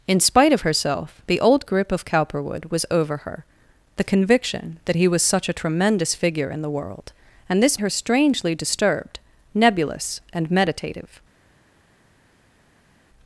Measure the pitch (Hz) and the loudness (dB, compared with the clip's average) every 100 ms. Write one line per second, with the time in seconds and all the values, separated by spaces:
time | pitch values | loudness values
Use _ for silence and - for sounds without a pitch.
0 | - 190 - 247 302 247 165 156 151 113 | 0 2 4 6 6 4 2 0 -2 -4
1 | 156 - - 180 220 277 - 190 196 185 | -6 -14 -4 2 4 4 2 -2 0 -4
2 | - 160 151 143 143 - 160 165 - 170 | 0 0 0 -6 -8 -10 -6 -6 0 0
3 | 151 147 - - - _ _ _ _ - | 0 -4 -8 -14 -18 _ _ _ _ -4
4 | - 196 190 247 - - 165 160 - 165 | 0 2 4 2 2 -8 -10 -10 -4 2
5 | 180 170 - 190 - 165 165 165 202 208 | 2 2 0 0 -2 -4 -2 0 2 2
6 | 160 - 175 156 135 147 151 143 95 - | -2 -2 -2 -2 -6 -6 -6 -6 -8 -14
7 | - _ - _ - 190 262 240 208 - | -18 _ -20 _ -2 2 2 2 -4 -4
8 | - 247 294 247 175 160 151 - 208 147 | -2 2 2 2 -2 -4 -4 0 0 0
9 | - - _ _ _ 208 226 190 151 - | -6 -18 _ _ _ 2 2 2 -4 -4
10 | - - - 175 160 180 185 - - - | -8 -10 -10 -6 0 0 0 -2 -8 -12
11 | - - _ _ _ _ _ _ _ _ | -16 -20 _ _ _ _ _ _ _ _
12 | _ _ _ _ _ _ _ _ _ _ | _ _ _ _ _ _ _ _ _ _
13 | _ _ | _ _